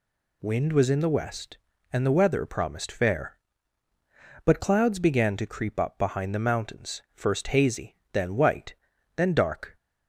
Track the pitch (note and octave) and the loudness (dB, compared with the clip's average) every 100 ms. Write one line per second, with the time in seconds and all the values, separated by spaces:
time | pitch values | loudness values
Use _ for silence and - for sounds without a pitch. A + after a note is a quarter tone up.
0 | _ _ _ _ G#2 A2+ D3+ D3+ B2+ C#3 | _ _ _ _ -4 -2 2 2 4 2
1 | E3 C3+ - - - - _ _ _ B2+ | 0 -2 -4 -12 -16 -20 _ _ _ -2
2 | C3 D3+ G3 - - - D#2+ D2 - - | 2 2 2 0 -4 -4 -4 -6 -14 0
3 | A#2 E2 C2 _ _ _ _ _ _ _ | 0 0 -6 _ _ _ _ _ _ _
4 | _ _ - - - D#3+ - G3+ A#3 F#3+ | _ _ -20 -2 2 2 2 2 2 2
5 | E3+ C3 A2 G2 A2 - G#2+ - E2+ _ | 2 2 2 0 -8 -6 -4 -2 -4 _
6 | G2 G2 F#2+ G#2 A#2 A#2 A2 - F2 - | -4 -2 -4 -2 0 -2 -4 -12 -14 -14
7 | _ _ G#2+ F#2+ - C3+ C3+ G#2+ - _ | _ _ -2 -2 0 2 2 0 -12 _
8 | _ G#2 F2+ G#2 D3 - - - _ _ | _ -4 -2 2 2 2 -10 -20 _ _
9 | _ - F#3 C#3 F2 D#2 - - _ _ | _ -2 2 2 0 -2 -14 -20 _ _